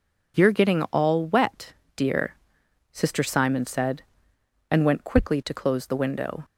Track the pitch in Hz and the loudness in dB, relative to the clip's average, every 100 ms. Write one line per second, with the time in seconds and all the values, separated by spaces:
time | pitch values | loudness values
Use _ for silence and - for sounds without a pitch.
0 | _ _ _ - 196 202 196 170 - 147 | _ _ _ 4 4 4 2 2 0 2
1 | 156 165 160 220 247 - - _ _ - | 2 2 2 2 0 -4 -20 _ _ -4
2 | 135 - - _ _ _ _ _ _ - | -2 -2 -4 _ _ _ _ _ _ -4
3 | 160 - 143 143 131 135 123 - 127 135 | -4 -2 -2 0 0 -2 -4 -4 -4 -4
4 | _ _ _ _ _ _ _ 160 147 147 | _ _ _ _ _ _ _ 2 2 0
5 | - - - 147 - 147 139 131 - 135 | 0 0 2 -4 -4 -4 -2 -2 -4 -4
6 | 135 135 131 - 147 | -4 -4 -8 -10 -16